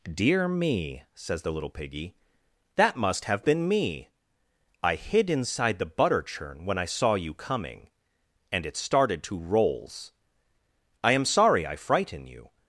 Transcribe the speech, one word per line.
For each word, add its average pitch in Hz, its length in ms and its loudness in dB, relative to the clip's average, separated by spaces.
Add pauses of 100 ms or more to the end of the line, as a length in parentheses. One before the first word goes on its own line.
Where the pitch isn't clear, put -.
"Dear 131 440 2
me!" 123 560 -2 (100)
says - 300 -6
the 85 80 -2
little 76 180 -4
piggy, 73 460 -10 (600)
"that 208 200 4
must 101 300 0
have 101 200 0
been 165 220 2
me! 151 420 -2 (720)
I 85 140 2
hid 202 340 0
inside 123 480 0
the 90 80 -2
butter 110 360 2
churn 73 440 -12
when 95 120 0
I 90 80 0
saw 110 280 2
you 82 200 -2
coming, 85 560 -6 (640)
and 87 140 -2
it 76 100 -8
started 117 480 2
to 98 140 -8
rolls! 85 760 0 (920)
I 117 80 4
am 135 140 2
sorry 170 400 4
I 73 100 -6
frighten 131 500 -2
you 60 240 -18 (180)